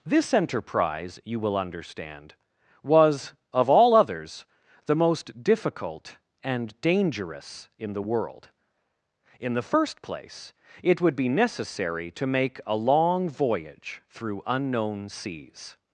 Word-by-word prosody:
This 305 -1 +2
enterprise, 90 - -1
you 115 +1 -6
will 105 -2 -1
understand, 80 -5 -8 0.5
was, 155 -2 +5 0.2
of 125 +1 +3
all 235 +10 +8
others, 80 - +3 0.4
the 150 - +3
most 165 -7 0
difficult 155 - -2 0.3
and 120 -4 -5
dangerous 150 - -2
in 110 -2 -8
the 100 - -5
world. 110 +3 -5 0.9
In 125 0 -4
the 120 - -1
first 310 - 0
place, - - -12 0.3
it 180 -1 +3
would 170 -2 +3
be 135 -3 -1
necessary 115 - -1
to 135 - -5
make 130 -1 -1
a 105 - -1
long 165 +10 +3
voyage 125 - -4
through 105 -4 -8
unknown 115 -6 -3
seas. - - -12
125 Hz, 125 wpm, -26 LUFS, 100-160 Hz, 0.9 s, all